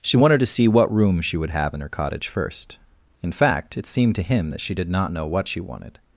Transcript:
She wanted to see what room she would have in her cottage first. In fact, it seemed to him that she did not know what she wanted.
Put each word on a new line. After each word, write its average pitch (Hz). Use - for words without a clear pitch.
She -
wanted 143
to 127
see 117
what 113
room 101
she -
would 78
have 76
in 73
her 71
cottage -
first. -
In 87
fact, 104
it -
seemed 120
to 95
him 90
that 71
she -
did 87
not 92
know 80
what 92
she -
wanted. -